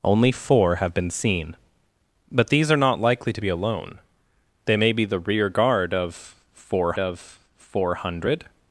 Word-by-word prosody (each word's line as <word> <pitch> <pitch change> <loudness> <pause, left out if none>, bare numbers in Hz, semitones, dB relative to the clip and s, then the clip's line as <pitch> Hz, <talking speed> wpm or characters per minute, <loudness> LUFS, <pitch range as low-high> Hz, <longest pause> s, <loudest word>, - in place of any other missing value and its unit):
Only 115 +6 +5
four 100 -7 +3
have 90 -1 -3
been 90 -2 -2
seen. 85 -4 -2 0.8
But 120 -2 +2
these 155 +2 +4
are 155 - +6
not 130 -5 +3
likely 115 +1 +1
to 110 - -10
be 100 - -3
alone. 100 +4 -4 0.7
They 110 - +4
may 110 +1 +4
be 115 0 0
the 100 -2 -2
rear 100 +3 0
guard - - +2
of 90 -2 -5 0.2
four 90 -3 -2
of 90 -2 -6 0.2
four 90 -3 -3
hundred? 85 -3 -4
100 Hz, 165 wpm, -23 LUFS, 90-115 Hz, 0.8 s, are